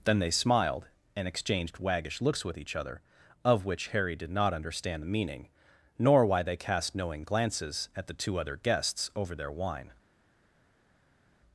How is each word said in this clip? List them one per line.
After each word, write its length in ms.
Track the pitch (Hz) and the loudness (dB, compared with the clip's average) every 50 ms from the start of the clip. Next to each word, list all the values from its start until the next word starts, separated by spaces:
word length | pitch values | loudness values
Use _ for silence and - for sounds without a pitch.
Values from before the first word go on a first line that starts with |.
| - | 4
Then 160 | 110 107 101 | 4 4 4
they 120 | 90 85 | 2 2
smiled 560 | - - - 120 123 117 92 76 65 - - - _ _ _ _ _ | 2 2 4 4 4 4 4 2 -2 -4 -8 -14 _ _ _ _ _
and 120 | 104 92 | -6 -6
exchanged 520 | 90 - - - - 107 92 85 82 - - | -6 -6 -6 -2 0 0 0 0 -4 -6 -4
waggish 420 | 90 95 90 85 82 76 - - | 0 0 0 0 -2 -6 -6 0
looks 240 | 117 143 147 - - | 0 0 0 0 -4
with 120 | 95 80 | -6 -6
each 180 | 85 73 - - | -6 -10 -6 -6
other, 260 | 80 71 65 - - _ _ _ - - - - _ _ | -6 -4 -6 -8 -12 _ _ _ -20 -20 -20 -20 _ _
of 220 | 123 120 101 92 | 4 4 6 4
which 240 | 98 104 - - - | -2 -2 -2 -4 -2
Harry 260 | - 107 95 90 82 | 0 0 0 0 -2
did 160 | 78 85 78 | -4 -6 -4
not 220 | 90 101 104 98 87 | 0 2 2 2 2
understand 500 | 80 80 85 80 - - 92 85 78 | 0 -4 -6 -8 -4 -4 -4 -4 -4
the 40 | 76 | -4
meaning, 440 | 87 101 110 101 76 69 64 65 - _ _ _ - - _ _ _ _ | -2 0 0 0 -2 -4 -10 -12 -18 _ _ _ -20 -20 _ _ _ _
nor 280 | - 117 127 143 135 120 | 2 6 8 8 8 8
why 180 | 101 95 90 | 6 4 2
they 140 | 87 85 90 | 2 0 -4
cast 380 | - - - 98 87 - - - | -4 -2 0 0 0 0 -2 -4
knowing 300 | 98 92 85 78 76 76 | -4 -2 -2 -4 -6 -4
glances 640 | - 104 110 117 113 - - 85 76 73 - - - _ | 0 0 2 2 0 -2 -4 -6 -6 -6 -6 -8 -6 _
at 100 | 101 92 | -10 -8
the 60 | - | -8
two 260 | 80 - - 110 95 87 | -8 -6 -4 -2 -2 -2
other 180 | 76 - 71 | -2 -4 -6
guests 540 | - - 120 110 76 - - - - - - _ | -2 0 0 2 2 0 -2 -2 -4 -6 -6 _
over 200 | 104 101 87 87 | -4 -4 -4 -4
their 160 | 73 73 71 | -6 -6 -8
wine. 420 | 73 82 92 90 78 67 62 - - _ _ _ _ _ _ _ _ _ _ _ _ _ _ _ _ _ _ _ _ _ _ _ _ _ _ _ _ _ _ _ | -6 -4 -4 -4 -4 -6 -10 -14 -20 _ _ _ _ _ _ _ _ _ _ _ _ _ _ _ _ _ _ _ _ _ _ _ _ _ _ _ _ _ _ _